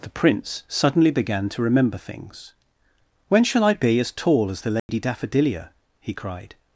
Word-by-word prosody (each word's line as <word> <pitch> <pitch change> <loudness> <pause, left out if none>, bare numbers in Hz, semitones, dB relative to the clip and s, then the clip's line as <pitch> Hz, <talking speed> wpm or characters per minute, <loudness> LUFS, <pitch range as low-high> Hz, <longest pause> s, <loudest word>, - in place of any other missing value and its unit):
The - - -13
Prince - - 0
suddenly 160 +3 +3
began 105 -7 -2
to 120 - -7
remember 120 -4 +2
things." 80 - -16 0.8
When 210 +4 +6
shall 240 -2 +2
I 210 0 +4
be 120 - +2
as 120 -2 -2
tall 140 - +1
as 95 - -8
the 115 - -4
Lady 115 +1 -4
Daffodilia?" 130 +2 -2 0.3
he - - -9
cried. 90 -2 -12
125 Hz, 170 wpm, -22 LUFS, 110-150 Hz, 0.8 s, When